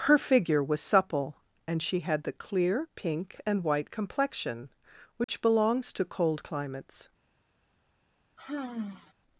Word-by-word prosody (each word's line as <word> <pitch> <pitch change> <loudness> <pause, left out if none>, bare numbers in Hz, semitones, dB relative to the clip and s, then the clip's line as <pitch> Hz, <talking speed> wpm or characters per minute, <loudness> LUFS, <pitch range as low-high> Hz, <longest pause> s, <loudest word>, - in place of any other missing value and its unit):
Her 295 0 +9
figure 170 - +4
was 150 +1 0
supple, 150 -8 +2 0.2
and 165 0 -1
she 175 +2 0
had 155 -4 -1
the - - -4
clear 200 - 0
pink 170 +1 -5
and 205 -2 +1
white 150 -2 0
complexion 200 - -3 0.5
which 240 - -2
belongs 230 +2 +3
to 190 - -1
cold 160 -3 -1
climates. 140 -2 -7
175 Hz, 115 wpm, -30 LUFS, 150-215 Hz, 0.5 s, Her